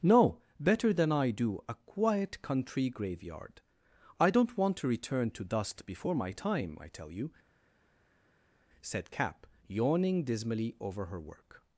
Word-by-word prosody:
"No! 225 +6 +8 0.2
better 215 +7 +5
than 165 -5 +3
I 140 -5 +3
do 110 -2 -2
a 120 - -5
quiet 200 - 0
country 130 -1 -1
graveyard! 90 - -8 0.6
I 170 - +8
don't 240 +1 +4
want 195 -1 +2
to 140 - -2
return 120 0 0
to 105 - -9
dust 105 +1 -3
before - - -3
my 95 - -1
time, 105 - -3
I - - -14
tell 80 -1 -14
you!" 125 - -6 1.5
said - - -6
Cap, - - -3 0.2
yawning 165 - +2
dismally 115 -1 -2
over 100 -1 -6
her 85 0 -9
work. 75 - -18
125 Hz, 150 wpm, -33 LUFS, -, 1.5 s, No